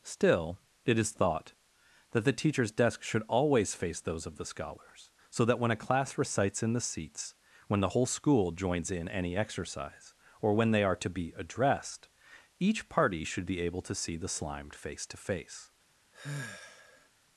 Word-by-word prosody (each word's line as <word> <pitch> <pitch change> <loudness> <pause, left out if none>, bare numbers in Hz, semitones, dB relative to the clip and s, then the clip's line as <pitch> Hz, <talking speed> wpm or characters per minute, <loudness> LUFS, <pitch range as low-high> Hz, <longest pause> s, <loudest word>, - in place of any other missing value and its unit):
Still, 85 +3 +2 0.3
it 120 -3 +5
is 110 -1 +3
thought, - - 0 0.6
that 115 -3 +1
the 140 - +6
teacher's 135 -9 +1
desk 115 +1 +2
should 110 -1 0
always 125 -3 +4
face 85 -3 -4
those 80 0 -5
of 80 -4 -11
the - - -8
scholars; - - -11 0.2
so 120 - +2
that 120 0 +4
when 120 -1 +2
a 115 - +4
class 130 +5 0
recites 110 -7 +1
in 115 0 +2
the 120 - 0
seats, 80 -9 -5 0.3
when 100 -1 +2
the 95 - +3
whole 120 +7 +2
school 125 - +3
joins 90 0 -2
in 85 0 -4
any 90 -3 -3
exercise, 105 -9 -5 0.3
or 105 -1 +3
when 115 0 +5
they 105 -2 +5
are 90 -2 +3
to - - -3
be 90 -2 -6
addressed, - - 0 0.5
each 215 +4 +2
party 90 - +3
should 95 - -3
be 95 0 -3
able 85 +1 -2
to 100 - -6
see 85 - -2
the 80 - -7
slimed 70 0 -5
face - - -8
to - - -12
face. - - -7
100 Hz, 175 wpm, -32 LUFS, 85-120 Hz, 0.6 s, the